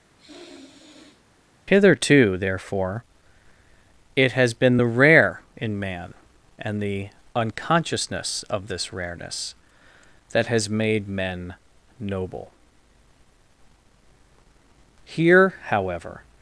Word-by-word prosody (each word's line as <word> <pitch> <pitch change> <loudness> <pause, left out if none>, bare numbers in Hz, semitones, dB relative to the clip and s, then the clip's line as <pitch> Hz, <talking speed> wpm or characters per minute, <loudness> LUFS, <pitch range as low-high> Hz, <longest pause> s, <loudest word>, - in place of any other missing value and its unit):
Hitherto, 145 - +5
therefore, 95 +2 -5 1.1
it 130 -2 +4
has 125 -3 +1
been 125 +1 +3
the 120 - +3
rare 140 +7 +6 0.2
in 110 -3 -6
man, 90 -2 -9 0.5
and 105 -1 -6
the 100 -1 -6 0.3
unconsciousness 120 +9 -3
of 105 -1 -7
this 90 -2 -7
rareness, 85 -2 -9 0.8
that 115 0 +1
has 115 -3 -1
made 110 -1 -2
men 95 -1 -7 0.4
noble. 95 -3 -9 2.5
Here, 180 +3 +5
however 90 -3 -5
105 Hz, 80 wpm, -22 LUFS, 95-125 Hz, 2.5 s, rare